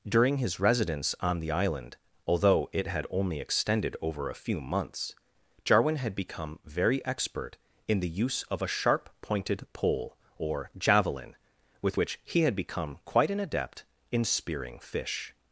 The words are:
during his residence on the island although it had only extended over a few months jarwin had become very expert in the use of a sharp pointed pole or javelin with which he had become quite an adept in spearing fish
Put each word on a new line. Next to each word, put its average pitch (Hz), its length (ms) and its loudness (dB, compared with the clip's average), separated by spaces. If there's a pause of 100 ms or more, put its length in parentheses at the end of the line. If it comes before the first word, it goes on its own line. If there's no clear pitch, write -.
during 120 300 4
his 127 220 -2
residence 92 600 2
on 87 220 0
the 80 100 -2
island 78 440 -2 (300)
although 87 460 4
it 95 160 -2
had 85 240 -4
only 92 280 0
extended 85 600 -2
over 73 300 -2
a 65 40 -8
few 104 240 -4
months 78 560 -4 (480)
jarwin 127 340 4
had 123 180 -4
become 80 500 -6
very 92 400 0
expert - 540 -6 (280)
in 107 140 2
the 90 80 0
use 101 360 -2
of 95 180 -4
a 92 60 -2
sharp - 420 0 (100)
pointed - 540 -2
pole 67 420 0 (200)
or 76 420 -4
javelin 85 580 2 (460)
with - 160 2
which - 280 0
he - 180 2
had 139 120 4
become 85 520 -4
quite 147 260 2
an 202 80 -2
adept 80 460 -4 (260)
in 117 120 2
spearing 67 540 -4
fish - 560 -6 (180)